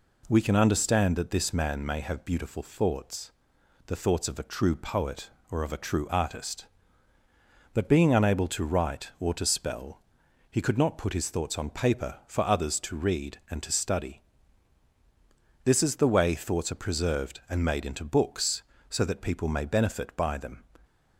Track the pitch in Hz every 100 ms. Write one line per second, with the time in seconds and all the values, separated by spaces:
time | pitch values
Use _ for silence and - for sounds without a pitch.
0 | _ _ - 113 110 101 107 98 - 110
1 | 95 85 85 92 - 85 78 71 71 76
2 | - 82 - 82 - - - - 101 67
3 | - - - _ _ _ _ _ - 87
4 | 98 85 - 67 - - 95 80 - 107
5 | 73 - - _ _ 80 76 76 - 80
6 | 73 90 82 - - - - _ _ _
7 | _ _ _ _ _ _ _ - - 147
8 | 165 117 104 95 90 - 78 87 80 69
9 | - _ 87 82 92 - 76 60 67 -
10 | _ _ _ _ _ 117 - 110 156 -
11 | 101 90 - 87 76 - 76 - 127 117
12 | 65 - _ - 92 101 78 - - 82
13 | 92 82 71 - _ 76 - - - 90
14 | - - _ _ _ _ _ _ _ _
15 | _ _ _ _ _ _ - 131 156 -
16 | 143 104 87 82 - 87 - 92 - 82
17 | 85 73 67 - - 87 82 73 69 69
18 | 78 143 - - - - _ _ _ -
19 | 90 87 - 85 80 76 73 107 113 -
20 | - - 82 71 67 - - _ _ _
21 | _